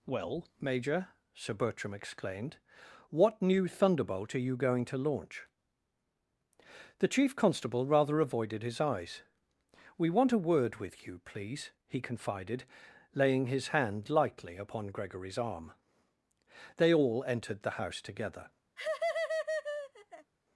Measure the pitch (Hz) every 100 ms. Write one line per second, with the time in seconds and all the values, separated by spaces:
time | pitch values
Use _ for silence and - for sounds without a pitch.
0 | - 123 90 156 - _ 143 127 127 170
1 | 185 _ _ - - 101 117 - 107 101
2 | - - 101 95 131 - _ - - -
3 | _ 151 214 - 185 190 180 - 190 165
4 | 107 95 107 135 127 127 131 123 120 135
5 | 147 123 82 - - _ _ _ _ _
6 | _ _ _ _ _ _ - - - _
7 | 190 - 277 - 196 - 113 120 135 151
8 | 147 151 143 120 110 110 120 113 151 104
9 | 87 - _ _ _ _ _ - - -
10 | 165 185 262 233 165 165 117 - 95 -
11 | - 90 - 110 101 147 - _ _ 135
12 | - 120 - 101 95 123 - - - -
13 | _ 139 135 131 127 135 - 156 117 104
14 | 104 151 147 - 90 90 101 113 101 98
15 | 98 92 95 120 117 85 80 - _ _
16 | _ _ _ _ _ - - - 165 165
17 | 135 113 131 120 - 104 - - 92 -
18 | - 104 104 90 - _ _ - 605 554
19 | 659 622 605 640 587 622 571 587 554 480
20 | 415 330 294 _ _